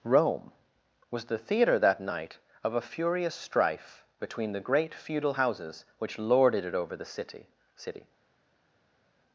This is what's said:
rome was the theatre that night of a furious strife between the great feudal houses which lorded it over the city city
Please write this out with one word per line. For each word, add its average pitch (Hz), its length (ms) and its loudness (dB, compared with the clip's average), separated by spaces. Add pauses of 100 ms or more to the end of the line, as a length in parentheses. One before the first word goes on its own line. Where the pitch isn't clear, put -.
rome 123 480 2 (600)
was 117 140 -6
the 110 120 -2
theatre 202 400 2
that 98 240 6
night 87 380 -8 (240)
of 113 100 -2
a 117 80 0
furious 170 540 -4
strife - 680 -2 (160)
between 107 320 -6
the 101 80 -4
great 143 360 0
feudal 147 400 -4
houses 117 520 -4 (140)
which - 220 -8
lorded 113 440 4
it 90 120 -4
over 90 200 -4
the 80 100 -12
city - 420 -12 (280)
city - 320 -12 (1300)